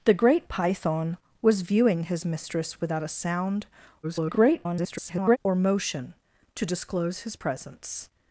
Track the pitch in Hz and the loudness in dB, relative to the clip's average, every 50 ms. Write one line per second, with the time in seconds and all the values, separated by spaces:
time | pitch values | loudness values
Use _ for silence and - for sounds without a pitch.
0 | _ - 202 175 226 240 302 349 - _ - - 175 180 190 - - 165 156 160 | _ 4 4 6 6 6 6 4 0 _ -4 -2 0 0 0 0 -2 -2 -2 0
1 | 160 165 170 - _ _ _ _ - 220 220 196 175 - 202 214 247 240 180 165 | -2 -4 -6 -8 _ _ _ _ 2 2 2 2 -2 0 2 4 4 4 2 2
2 | 160 - 180 160 - 170 160 156 - - - 165 160 - - _ 170 160 160 156 | -2 -4 -4 -4 -2 -4 -6 -6 -8 -6 -4 -4 -4 -4 -6 _ -4 -4 -4 -4
3 | 156 151 - - - 170 175 180 185 196 202 208 - _ _ - - - _ _ | -4 -8 -10 -8 -6 -4 -2 -2 -2 -2 -2 -4 -6 _ _ -20 -20 -20 _ _
4 | - 160 165 165 160 160 - 214 220 269 339 - - 175 175 180 175 - - - | -8 -6 -4 -2 -4 0 4 6 6 6 6 2 -2 -6 -4 -4 -4 -4 -6 -10
5 | - - 165 180 196 208 233 - _ 196 185 185 185 190 196 202 - - - 143 | -10 -4 -4 0 4 4 4 4 _ 0 0 2 2 2 2 0 -2 -4 -6 -8
6 | 127 175 - _ _ _ _ _ _ _ _ - 208 165 180 - - - - 180 | -10 -12 -16 _ _ _ _ _ _ _ _ -6 -4 -4 -4 -6 -6 -6 -4 -2
7 | 170 170 185 - - 220 - - - - 233 254 - - - _ - - - - | -2 -2 -4 -6 -10 -12 -14 -6 -4 -4 -4 -4 -10 -16 -18 _ -16 -14 -14 -14
8 | - _ _ _ _ _ | -14 _ _ _ _ _